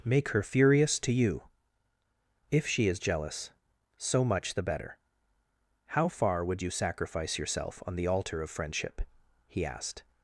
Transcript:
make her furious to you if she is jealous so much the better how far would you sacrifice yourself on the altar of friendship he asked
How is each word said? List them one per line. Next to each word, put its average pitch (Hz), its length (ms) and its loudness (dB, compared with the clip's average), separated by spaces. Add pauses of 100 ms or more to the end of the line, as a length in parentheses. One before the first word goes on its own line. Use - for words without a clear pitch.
make 110 260 2
her 104 140 0
furious 139 580 6
to - 100 -2
you 117 320 2 (1040)
if 151 180 2
she 117 200 2
is 90 120 2
jealous 78 520 -4 (460)
so - 280 2
much 101 300 0
the 95 80 0
better - 340 -4 (920)
how 160 200 2
far 92 360 0
would 92 200 -2
you 90 80 -2
sacrifice 85 680 -4
yourself - 480 -6
on 90 100 -6
the 87 100 -2
altar 92 360 -2
of 78 80 -8
friendship - 520 -6 (460)
he 85 180 -2
asked - 380 -10 (200)